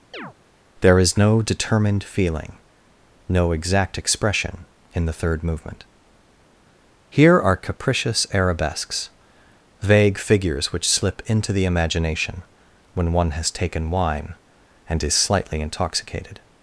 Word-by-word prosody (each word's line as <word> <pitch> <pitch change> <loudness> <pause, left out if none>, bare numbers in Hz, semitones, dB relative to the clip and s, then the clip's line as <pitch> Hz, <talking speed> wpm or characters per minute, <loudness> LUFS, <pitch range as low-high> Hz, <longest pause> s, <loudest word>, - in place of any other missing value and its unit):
"There 90 -1 +7
is 90 -1 +4
no 105 +2 +4
determined 105 -2 0
feeling, 85 -7 -4 0.7
no 90 -1 +1
exact 90 +4 -1
expression - - -1 0.3
in 85 -2 -3
the 80 - -3
third 80 -1 -4
movement. 80 -2 -8 1.2
Here 165 +5 +7
are 95 -1 +2
capricious 115 +3 -1
arabesques, 90 -4 -2 0.7
vague 105 0 +4
figures 90 -9 0
which - - -1
slip - - +2
into 110 -2 -1
the 100 -1 0
imagination 85 +2 -2 0.5
when 85 -2 -2
one 85 -2 +1
has 80 +1 -2
taken 80 0 -5
wine 80 -5 -3 0.5
and 80 -1 -3
is 75 - +1
slightly 75 - +2
intoxicated. 75 0 -6
90 Hz, 115 wpm, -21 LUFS, 80-100 Hz, 1.2 s, There